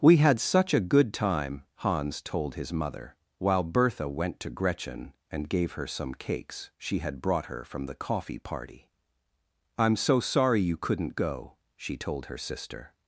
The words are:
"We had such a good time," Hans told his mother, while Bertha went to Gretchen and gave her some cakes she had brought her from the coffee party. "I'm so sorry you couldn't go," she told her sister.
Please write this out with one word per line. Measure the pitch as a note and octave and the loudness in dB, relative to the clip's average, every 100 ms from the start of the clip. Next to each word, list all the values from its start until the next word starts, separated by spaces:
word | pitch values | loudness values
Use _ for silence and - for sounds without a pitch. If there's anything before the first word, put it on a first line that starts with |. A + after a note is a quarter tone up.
"We | D3 E3+ | 10 8
had | D3+ A#2+ | 8 4
such | - F#3 F#3 | 2 2 4
a | C3 | 2
good | F2+ C#3 B2 | 6 4 4
time," | - G#2 D#2+ C#2 C#2 - | 0 0 0 -2 -6 -12
Hans | _ A2 E2 D2 - | _ 0 0 -2 -6
told | - D#2+ D2 | -6 -4 -4
his | C2+ C#2 | -4 -4
mother, | E2 D2 - A#1+ _ _ _ | -4 -4 -6 -14 _ _ _
while | F#2+ F#2 | 2 2
Bertha | E2 G2+ B2 - C#2+ | 2 2 2 0 -4
went | C#2+ F2 - | -2 -4 -4
to | - | -10
Gretchen | A#1+ F#2 F2 - B1 B1 _ _ | -2 -2 -2 -8 -8 -12 _ _
and | D2+ D2+ | -6 0
gave | F#2 E2+ | 0 0
her | - | -2
some | C#2 - C#2 | -8 -6 -6
cakes | - - C#2+ - - - _ | -6 -6 -6 -6 -16 -16 _
she | - F#2+ | -4 -2
had | D#2 C2+ | -4 -2
brought | F2 E2+ | 0 0
her | - A#1+ | -2 -10
from | A#1+ C#2 | -8 -8
the | C2+ | -6
coffee | C2+ - G#2+ - A#1 | -8 -4 -4 -4 -10
party. | - C2+ A#1+ - _ _ _ _ _ _ _ _ _ - | -8 -8 -8 -16 _ _ _ _ _ _ _ _ _ 0
"I'm | A2+ A2 | 2 4
so | - C3 | 4 2
sorry | - D3 C3 A2+ | 2 2 4 4
you | F2+ E2 | 2 0
couldn't | - F#2+ D#2 | -2 -2 -2
go," | - E2 C2+ A#1 _ _ | -2 -4 -4 -10 _ _
she | _ - C2+ | _ -10 -8
told | - C#2+ - | -6 -6 -8
her | B1 | -10
sister. | - - - A#1 - _ | -8 -10 -10 -14 -16 _